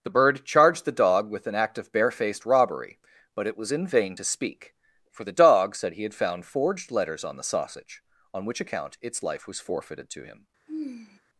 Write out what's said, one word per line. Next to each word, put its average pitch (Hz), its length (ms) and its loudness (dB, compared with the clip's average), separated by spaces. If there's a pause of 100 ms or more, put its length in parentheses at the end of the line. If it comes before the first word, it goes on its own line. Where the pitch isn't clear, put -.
The - 60 -10
bird 131 360 2
charged 165 400 6
the 147 60 -2
dog 107 380 2
with 104 160 -8
an 104 100 -6
act 110 220 -2
of 110 140 -14
barefaced 110 540 -2
robbery, 92 520 2 (380)
but 104 100 -4
it 107 120 -4
was 110 140 -6
in 160 140 -2
vain 107 320 2
to 95 100 -12
speak, - 500 -8 (360)
for - 140 -16
the 98 100 -8
dog 101 420 6
said 90 180 -6
he 104 100 -10
had 107 120 -8
found 90 300 -4
forged 175 460 -4
letters 85 340 -4
on 73 120 -10
the 67 60 -14
sausage, - 600 -8 (300)
on 95 120 -8
which 117 160 -8
account 78 400 -8
its 117 220 -10
life 78 240 -8
was 98 120 -14
forfeited 73 520 -10
to - 140 -16
him. - 240 -20 (920)